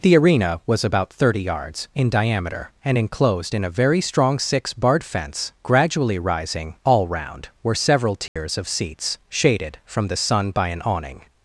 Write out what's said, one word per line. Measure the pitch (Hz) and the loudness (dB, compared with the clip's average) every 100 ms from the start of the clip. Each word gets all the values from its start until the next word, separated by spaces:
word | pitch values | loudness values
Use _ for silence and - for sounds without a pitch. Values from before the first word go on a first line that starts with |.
The | 190 165 | 8 8
arena | 165 147 90 82 | 8 4 2 -2
was | - 110 | -2 0
about | 107 98 95 | 2 0 -2
thirty | - 131 110 | 2 2 2
yards | 90 80 73 78 - | -4 -6 -8 -12 -10
in | 143 123 | -2 0
diameter, | 110 110 107 87 123 - _ | 2 2 0 -4 -8 -12 _
and | 139 123 | -2 0
enclosed | 110 - 131 92 - | -2 0 0 2 -4
in | 107 | -4
a | 92 | -4
very | 87 131 175 | 0 2 2
strong | - - 131 139 | 0 0 2 0
six | - 135 - | -2 -4 -4
barred | - 123 156 | 0 2 2
fence, | - 95 73 - - _ | -2 -8 -6 -8 -10 _
gradually | - 127 160 160 123 92 | 2 2 2 0 0 0
rising | 90 82 80 82 80 - 135 | -2 -2 -4 -8 -10 -4 2
all | 120 87 | 2 2
round, | 85 80 - - _ | -4 -8 -14 -18 _
were | 117 110 | -4 0
several | - 143 117 98 | 2 2 2 -4
tiers | - - 78 - | -8 -8 -6 -8
of | 90 | -6
seats, | - 85 73 - - _ | -6 -6 -6 -8 -8 _
shaded | - 151 107 78 - | 0 2 2 -4 -12
from | _ - 101 | _ -4 -2
the | 90 | -2
sun | - 107 98 | 0 0 0
by | 98 90 | -2 -2
an | 85 | -2
awning. | 104 90 69 64 - _ | -4 -4 -6 -16 -20 _